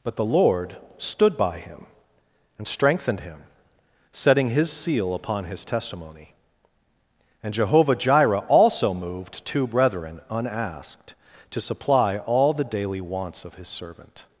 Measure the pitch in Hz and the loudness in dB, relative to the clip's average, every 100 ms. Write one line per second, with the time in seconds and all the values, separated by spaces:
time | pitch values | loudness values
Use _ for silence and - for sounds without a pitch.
0 | 120 - 110 160 165 90 90 - - - | -6 -2 0 4 4 2 -4 -12 -20 -14
1 | - - 214 147 92 85 - 80 - _ | -12 2 2 4 -2 -2 -14 -18 -20 _
2 | _ _ _ _ _ - 107 - 139 175 | _ _ _ _ _ -12 -8 2 2 2
3 | - 101 87 76 - _ _ _ _ _ | -2 -4 -8 -16 -20 _ _ _ _ _
4 | _ - 143 135 127 127 160 - - 135 | _ 0 4 4 4 0 0 -2 -2 0
5 | 92 90 - 104 87 92 - 117 - 87 | 0 -4 -2 -4 -4 -8 -4 -6 -6 -12
6 | 80 78 76 _ _ _ _ _ _ _ | -14 -18 -20 _ _ _ _ _ _ _
7 | _ _ _ _ 107 104 101 151 147 120 | _ _ _ _ -6 0 4 6 6 2
8 | 131 143 131 101 - 147 220 - 107 90 | 4 6 6 2 4 6 6 4 -2 -2
9 | 87 90 92 - - 147 127 117 131 95 | -6 -8 -10 -12 -6 -2 0 2 2 0
10 | 80 82 - 113 120 107 104 78 - - | -8 -12 -6 -6 -4 -4 -6 -8 -16 -18
11 | - - _ - _ 120 - - - 135 | -20 -20 _ -20 _ -8 -6 -6 2 2
12 | 107 101 107 123 143 147 127 104 101 95 | 4 -2 0 2 2 2 -2 -2 -2 -4
13 | 90 92 90 - 87 - 90 - 85 85 | -6 -6 -6 -10 -14 -14 -12 -10 -10 -14
14 | 76 - - _ | -20 -20 -20 _